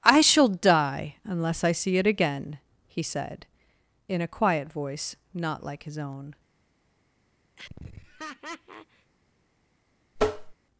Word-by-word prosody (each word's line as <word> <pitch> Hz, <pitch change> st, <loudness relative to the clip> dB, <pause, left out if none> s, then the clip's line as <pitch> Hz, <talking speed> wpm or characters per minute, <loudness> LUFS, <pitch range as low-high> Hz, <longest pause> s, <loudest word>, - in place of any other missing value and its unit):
"I 300 Hz, -, +9 dB
shall 300 Hz, -3 st, +9 dB
die, 160 Hz, -7 st, +2 dB
unless 165 Hz, -5 st, -3 dB
I 170 Hz, -1 st, +3 dB
see 185 Hz, +3 st, 0 dB
it 190 Hz, -, +1 dB
again," 150 Hz, -8 st, 0 dB, 0.3 s
he -, -, -6 dB
said, -, -, -6 dB, 0.6 s
in 180 Hz, -3 st, -2 dB
a 170 Hz, -, -4 dB
quiet 160 Hz, -7 st, 0 dB
voice 145 Hz, -1 st, -5 dB, 0.2 s
not 160 Hz, -3 st, -5 dB
like 145 Hz, +2 st, -11 dB
his 155 Hz, -1 st, -12 dB
own. 140 Hz, 0 st, -11 dB
165 Hz, 100 wpm, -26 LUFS, 145-185 Hz, 0.6 s, I